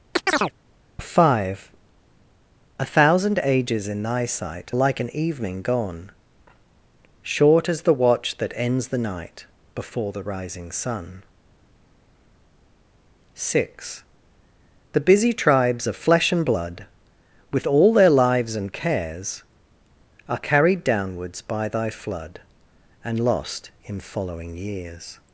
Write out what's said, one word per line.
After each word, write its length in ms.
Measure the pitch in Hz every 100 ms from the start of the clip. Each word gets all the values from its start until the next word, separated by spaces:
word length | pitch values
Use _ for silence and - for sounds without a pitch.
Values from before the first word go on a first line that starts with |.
| _ - - 311 180 _ _ _ _ -
Five 720 | - - 160 120 95 95 - _ _ _ _ _ _ _ _ _ _ -
A 60 |
thousand 560 | 135 160 147 180 202 196
ages 460 | 139 131 120 113 101
in 140 | 104
thy 240 | 110 123 120
sight 460 | - 85 87 -
Like 240 | 123 135 135
an 100 | 123
evening 520 | 151 165 139 104 92
gone; 480 | 95 123 101 82 95 _ _ _ _ _ _ _ _ _ _ _
Short 460 | - - 147 165 160
as 140 | 165
the 100 | -
watch 440 | 139 123 120 - -
that 160 | 104
ends 340 | - 123 127 117
the 100 | 123
night 480 | 113 90 82 - - _ _
Before 400 | - - 123 104
the 100 | 98
rising 480 | 95 95 92 90 87
sun. 520 | - 127 110 87 92 - _ _ _ _ _ _ _ _ _ _ _ _ _ _ _ _ _ _ _ _
Six 720 | - - 151 - - - - _ _ _ _ _ _ _ _ _
The 80 | 151
busy 320 | 139 202 233
tribes 540 | 226 156 135 123 120 113
of 100 | -
flesh 340 | - 165 -
and 140 | 175
blood, 400 | 156 98 87 87 - _ _ _ _ _ _
With 140 | 139
all 280 | 156 143 202
their 180 | 226 185
lives 440 | 135 123 127 113
and 160 | 110 98
cares, 720 | - 170 127 82 82 101 - _ _ _ _ _ _ _ _ -
Are 100 | 123
carried 440 | - 147 165 190
downwards 580 | 139 107 95 90 90 -
by 260 | - 110 107
thy 220 | 113 110
flood, 520 | - - 87 80 - _ _ _ _ _ _
And 160 | - 113
lost 520 | 120 90 - - - _
in 160 | - 101
following 540 | - 110 92 82 85
years. 640 | 85 101 98 87 82 - - _